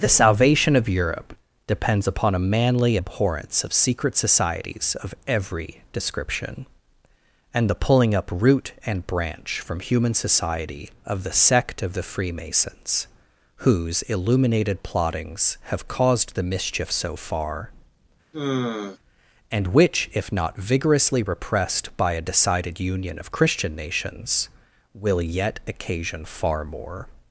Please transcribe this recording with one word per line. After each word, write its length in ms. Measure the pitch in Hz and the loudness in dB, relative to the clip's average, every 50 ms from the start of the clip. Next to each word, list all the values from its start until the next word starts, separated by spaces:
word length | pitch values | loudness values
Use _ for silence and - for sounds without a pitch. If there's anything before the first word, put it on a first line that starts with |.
The 80 | - - | 6 6
salvation 640 | - - 120 110 107 104 127 143 151 - - 165 143 | 6 8 8 8 8 8 6 6 6 4 4 4 4
of 140 | 127 117 107 | 4 4 2
Europe 480 | 90 90 87 82 78 - - _ - _ _ _ _ _ _ | 0 0 0 0 -2 -6 -10 _ -20 _ _ _ _ _ _
depends 400 | - 107 - - - 110 101 101 | -4 -4 -2 0 0 0 2 2
upon 260 | 98 95 - - 107 | 0 -2 0 0 2
a 140 | 95 90 92 | 2 2 2
manly 500 | 95 104 113 120 123 123 123 120 120 113 | 2 2 2 2 2 2 4 2 2 2
abhorrence 720 | 92 87 - - - 107 90 80 76 - - - - - | 0 -2 -4 -2 0 0 0 0 -2 -6 -2 -2 -2 -2
of 80 | - | 2
secret 420 | - - - 127 123 - - 131 - | 2 4 4 4 2 0 -2 0 0
societies 800 | - - 104 - - 92 85 85 87 85 87 - - - - - - | 2 2 4 4 4 4 2 -2 -4 -8 -10 -8 -4 -4 -4 -4 -4
of 120 | - 92 - - _ | -6 -10 -10 -10 _
every 580 | - 127 107 95 - 92 82 80 - - - - _ - | -2 -2 -2 -2 -4 -6 -8 -8 -8 -14 -18 -20 _ -8
description, 720 | - - - - - 71 - - - - - 127 131 135 - _ _ _ _ _ _ _ _ _ _ _ _ _ _ _ _ - | -6 -6 -4 -4 -6 -6 -6 -6 -6 -8 -8 -10 -12 -14 -16 _ _ _ _ _ _ _ _ _ _ _ _ _ _ _ _ 0
and 160 | 123 117 104 | 0 2 2
the 120 | - - | 2 0
pulling 320 | - - 135 131 123 110 104 | 4 4 6 6 6 4 2
up 140 | 95 - - | 0 -2 -2
root 420 | 92 90 107 131 139 131 - - - - - | -4 2 4 4 4 4 0 -8 -16 -10 -6
and 220 | 120 107 92 87 | -4 -4 -4 -4
branch 520 | - 92 87 82 80 76 - - - - - | -4 -4 -2 -2 -4 -8 -10 -10 -10 -10 -8
from 200 | - - 85 85 | -8 -8 -8 -8
human 320 | - - 127 120 117 120 | -2 0 2 2 2 2
society 800 | 113 - - 101 - - - 82 82 82 80 73 69 71 - - - _ _ | 0 0 2 2 2 2 2 0 -4 -4 -6 -8 -10 -12 -14 -16 -18 _ _
of 180 | - 104 95 92 | -6 -6 -4 -4
the 80 | 87 | -2
sect 480 | - - - - 127 123 - - - - | 2 4 4 6 6 4 2 0 -8 -6
of 140 | - 90 92 | -6 -4 -4
the 80 | 98 | -6
Freemasons 1040 | 87 - - - 95 90 85 82 82 80 85 - - - - - - - - - - - _ _ _ _ _ _ _ _ _ _ | -8 -6 -6 -6 -6 -4 -6 -8 -8 0 0 0 0 0 -4 -12 -6 -4 -4 -4 -4 -8 _ _ _ _ _ _ _ _ _ _
whose" 420 | - 139 110 85 82 82 90 - - - 113 | 2 2 2 2 0 -2 -2 -2 -2 -2 -4
illuminated" 680 | 92 90 110 123 131 131 120 113 110 107 104 98 - | -2 0 2 2 2 2 2 2 0 0 -2 -4 -6
plottings 760 | - - - 95 85 82 85 82 80 82 80 - - - - - - - | -8 -4 -2 -2 -2 -2 -2 -6 -8 -10 -4 -2 -2 -2 -2 -6 -6 -6
have 200 | 104 95 - - | -6 -6 -6 -8
caused 460 | - - 127 127 127 120 - - - | -2 0 2 2 4 2 0 -2 -2
the 80 | - | -4
mischief 500 | 95 90 92 92 - - - - 80 - | -2 -2 -2 -4 -4 -6 -6 -6 -4 -2
so 240 | - - - 85 78 | -2 -2 -2 -4 -8
far, 540 | 80 - - 85 78 76 76 76 80 - - - - - _ _ _ _ _ _ _ _ _ - 156 143 139 135 127 123 117 113 107 104 98 95 _ _ _ _ _ _ _ _ _ _ _ | -8 -8 -6 -4 -4 -4 -4 -6 -8 -10 -12 -16 -20 -20 _ _ _ _ _ _ _ _ _ -10 -6 -4 -2 -2 -2 -2 -4 -4 -6 -8 -10 -12 _ _ _ _ _ _ _ _ _ _ _
and 180 | - 107 95 90 | -4 -2 -2 4
which 420 | 90 139 180 - - - - - - | 6 6 6 6 4 -2 -6 -2 -4
if 180 | 107 - - | -4 -4 -2
not 260 | 110 92 82 80 - | -2 -2 -2 -2 -4
vigorously 680 | - 92 107 123 135 131 156 151 139 - - 135 123 107 | -6 0 0 2 2 4 4 4 4 4 4 2 0 0
repressed 680 | 98 87 - - - - 101 90 - - - - - - | -2 -4 -6 -4 -2 0 0 0 0 -2 -4 -6 -6 -2
by 160 | - 95 87 85 | 0 0 0 0
a 80 | 82 | -2
decided 580 | 80 82 85 - - 101 90 90 87 90 87 - | -6 -2 2 2 2 2 2 0 -2 -6 -6 -4
union 380 | 95 92 95 95 92 85 82 | -4 -4 -2 -4 -4 -6 -8
of 140 | 82 - - | -10 -12 -12
Christian 440 | - - 160 160 - - - 85 78 | 0 2 2 2 2 -2 -4 -6 -6
nations 760 | 78 76 78 - - - - - - 107 - - - - - - - _ _ _ _ _ _ _ | -8 -10 -6 -6 -6 -6 -6 -10 -10 -4 -2 -2 -2 -2 -4 -10 -20 _ _ _ _ _ _ _
will 300 | 101 101 104 95 87 85 | -4 0 0 2 2 0
yet 360 | 82 82 92 98 110 - - - | -2 -2 -2 -2 -2 -4 -6 -10
occasion 560 | - - - - - 92 82 85 - - 80 80 | -10 -10 -8 -6 -6 -4 -4 -4 -6 -8 -10 -12
far 400 | - - - - 85 78 78 78 | -12 -8 -2 -2 -2 0 -2 -4
more. 440 | 76 78 - - 87 87 101 123 - - - _ _ | -8 -10 -12 -12 -12 -12 -12 -12 -14 -18 -20 _ _